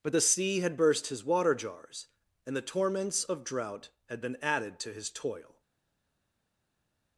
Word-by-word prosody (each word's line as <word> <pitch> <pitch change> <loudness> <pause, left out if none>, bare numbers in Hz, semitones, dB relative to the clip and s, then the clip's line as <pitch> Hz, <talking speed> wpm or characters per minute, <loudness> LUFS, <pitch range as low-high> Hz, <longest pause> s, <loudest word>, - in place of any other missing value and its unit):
But 150 +1 -3
the 165 -1 +4
sea 185 +4 +5
had 175 -4 -1
burst 155 -2 +4
his 135 -3 -7
water 175 +1 +4
jars, 115 -2 -10 0.4
and 130 +1 -6
the 135 - -1
torments 190 +1 0
of 180 -7 -5
drought 115 -6 -6 0.2
had 120 -1 -8
been 125 0 -5
added 130 -11 -1
to 110 - -6
his 105 -1 -6
toil. - - -8
150 Hz, 160 wpm, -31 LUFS, 125-180 Hz, 0.4 s, sea